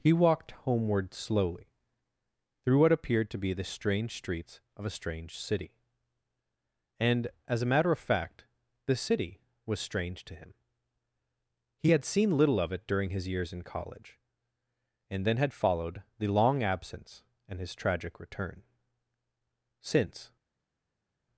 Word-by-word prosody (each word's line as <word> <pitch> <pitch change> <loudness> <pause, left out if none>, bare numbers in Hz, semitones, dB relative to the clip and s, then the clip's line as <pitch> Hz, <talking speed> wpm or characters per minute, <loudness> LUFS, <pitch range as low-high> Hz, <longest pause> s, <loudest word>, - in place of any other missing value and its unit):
He 155 +1 +7
walked 165 -2 +4
homeward 105 -7 +1
slowly 95 -5 -1 1.0
through 130 +2 +5
what 160 +2 +8
appeared 120 -9 +2
to - - -6
be 95 -1 -1
the 95 +1 -5
strange 105 +5 -2
streets 85 -2 -7 0.2
of - - -12
a - - -4
strange 80 0 -8
city; 105 +2 -4 1.2
and, 120 +1 +3 0.2
as 120 -1 0
a 125 - +1
matter 155 +6 +5
of 155 - +2
fact, - - -2 0.4
the 135 - +4
city 115 - -1 0.3
was 110 -2 -2
strange 90 -3 -4
to - - -14
him. - - -19 1.2
He 155 +5 +4
had 155 -5 +6
seen 205 -4 +3
little 140 -7 +5
of 85 +1 -1
it 95 +4 -6
during 100 -1 0
his 95 -1 -4
years 90 -2 -3
in 90 0 -9
college, - - -11 0.9
and 95 0 -4
then 115 +1 +3
had 145 -1 +2
followed 85 +1 0 0.2
the 105 - 0
long 115 +7 +5
absence 95 -4 -4 0.2
and 95 -2 -9
his 90 -1 -7
tragic - - -2
return. - - -8 1.2
Since - - 0
105 Hz, 145 wpm, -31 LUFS, 95-130 Hz, 1.2 s, what